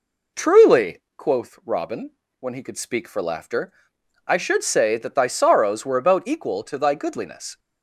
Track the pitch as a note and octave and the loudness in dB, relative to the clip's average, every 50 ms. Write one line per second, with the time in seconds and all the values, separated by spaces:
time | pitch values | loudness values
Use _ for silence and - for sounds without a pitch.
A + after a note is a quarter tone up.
0 | _ _ _ _ _ _ _ - - D#4 F#4 A4 A4+ E4 F3 C3 G#2 E2+ D#2+ - | _ _ _ _ _ _ _ -4 -2 6 8 8 10 10 8 4 4 0 -6 -14
1 | _ _ _ - - D#3+ C#3 B2 G#2+ - - _ _ A2+ A2 F2+ E2 E2 A2 C#3 | _ _ _ -8 -2 -2 -2 -2 -2 -8 -20 _ _ -4 -4 -4 -2 -4 -8 -10
2 | C4 D4 _ _ _ _ _ _ - B2+ A#2+ C3+ - - G#2 - - _ C3 A#2 | -10 -14 _ _ _ _ _ _ -10 -10 -10 -8 -12 -12 -12 -12 -8 _ -6 -6
3 | - - - G#2 F2+ E2 D#2+ D#2+ E2 _ - B2 F3 F#3 _ _ _ _ _ _ | -6 -6 -8 -6 -4 -4 -6 -6 -8 _ -6 -6 -6 -6 _ _ _ _ _ _
4 | _ _ _ _ _ - D3+ F#3 - - F#4+ G#4+ G4+ - - D#3 A#2 G#2+ A2 A#2+ | _ _ _ _ _ -2 -2 -2 0 -2 -2 -2 -2 -4 -4 -4 -2 -2 -2 -4
5 | - B2+ _ C#3 B2+ B2+ - - - D#4 D#4 D3+ A2+ G2+ G#2+ A2 - C3+ C3 B2+ | -6 -4 _ -2 -2 -2 -2 0 2 4 4 4 4 0 -2 -4 -6 -4 -4 0
6 | B2+ F3+ F#3+ F3 - A#3+ D#4 E4 - B2+ F#2+ G2+ A2+ - - C3 D3 D3 D3 D#3 | 2 2 2 2 0 -6 -8 -6 -4 -6 -6 -6 -6 -8 -6 -2 0 0 0 -2
7 | - E4+ - B2 G2+ D2+ B1+ - - - - _ _ _ _ _ | -6 -8 -6 -8 -10 -10 -12 -16 -16 -16 -16 _ _ _ _ _